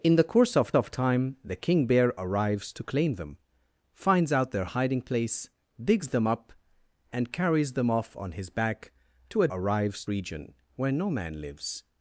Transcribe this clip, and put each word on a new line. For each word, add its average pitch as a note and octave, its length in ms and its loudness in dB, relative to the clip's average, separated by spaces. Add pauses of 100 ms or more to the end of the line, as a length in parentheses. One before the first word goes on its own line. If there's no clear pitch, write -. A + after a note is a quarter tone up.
In E3 120 6
the E3 80 6
course A#3 340 4
of B2 180 2
of B2+ 160 2
time B2+ 540 0
the - 100 -4
King E3 320 2
Bear B2 300 4
arrives G2+ 560 -2
to - 100 -12
claim C#3+ 320 -2
them, D#2 220 -10 (560)
finds F3+ 400 2
out C3 180 2
their F#2+ 140 -2
hiding B2+ 360 0
place, - 480 -4 (340)
digs E3+ 260 2
them A2+ 180 2
up, - 240 -2 (640)
and A#2+ 180 -4
carries D#3+ 420 0
them B2 160 0
off A2+ 280 -2
on F#2+ 160 -8
his F#2 160 -8
back A2 420 -4 (380)
to G#3+ 140 0
a E3+ 60 4
arrives G2+ 580 -2
region F#2 460 -6 (200)
where C3+ 160 -2
no F3+ 200 -2
man E2 300 -4
lives. - 440 -12 (160)